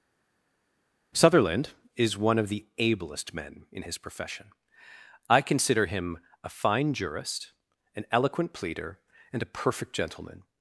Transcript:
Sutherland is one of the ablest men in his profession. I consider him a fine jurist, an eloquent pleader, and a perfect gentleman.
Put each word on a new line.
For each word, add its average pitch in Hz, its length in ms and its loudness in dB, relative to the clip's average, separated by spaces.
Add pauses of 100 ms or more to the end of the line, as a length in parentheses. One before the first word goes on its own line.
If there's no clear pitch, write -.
(1160)
Sutherland 139 540 6 (240)
is 110 220 0
one 110 220 4
of 107 100 2
the 104 160 -4 (140)
ablest 95 560 -2
men 76 360 -12
in 92 120 -12
his 85 160 -10
profession. - 500 -12 (800)
I 127 140 8
consider 123 420 2
him 87 360 -4 (220)
a 85 60 -12
fine 131 460 0
jurist, 98 580 -8 (420)
an 104 160 -12
eloquent 135 440 0
pleader, 82 440 -8 (320)
and 117 120 -4
a - 40 -2
perfect - 480 -4
gentleman. 85 500 -6 (160)